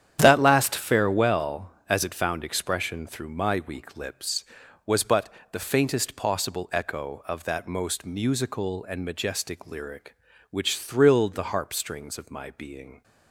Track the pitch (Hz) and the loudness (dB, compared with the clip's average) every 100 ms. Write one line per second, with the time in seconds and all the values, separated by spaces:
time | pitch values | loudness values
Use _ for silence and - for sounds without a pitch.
0 | _ - 135 143 139 139 - - - 117 | _ 6 8 10 8 6 4 -4 2 4
1 | 101 98 117 92 73 73 95 _ - 98 | 4 4 4 4 0 -6 -12 _ 0 0
2 | 92 - 87 85 78 - - 90 - 85 | 0 -2 -2 -2 -4 -6 -2 -2 -2 -8
3 | 80 - 78 80 101 101 82 67 - - | -10 -10 -10 -4 -2 -2 -4 -12 -12 -12
4 | 67 - - - - - - _ - 107 | -12 -10 -8 -8 -8 -20 -20 _ 0 0
5 | - 110 - - - 90 - 131 139 127 | 4 0 0 -20 -12 -10 0 0 2 -2
6 | - - 107 95 - 90 90 87 - 76 | -4 -4 -2 0 -2 -6 -2 -2 -2 -8
7 | 71 73 - 85 87 82 85 92 87 - | -8 -10 -8 -6 -4 -6 -4 -6 -4 -6
8 | 92 92 113 127 127 - 95 92 - 92 | -6 -4 -2 -2 -4 -4 -6 -6 -8 -8
9 | 87 87 101 92 - 85 82 80 71 71 | -6 -4 -4 -4 -8 -12 -10 -12 -10 -14
10 | - _ _ _ _ 95 - - - 117 | -18 _ _ _ _ -4 -4 -4 -4 6
11 | 143 127 107 92 - 95 78 - - 76 | 8 8 2 -2 -2 -4 -4 -8 -6 -10
12 | 73 - 76 69 69 - 73 67 65 65 | -10 -12 -12 -12 -12 -14 -16 -14 -16 -20
13 | _ _ _ | _ _ _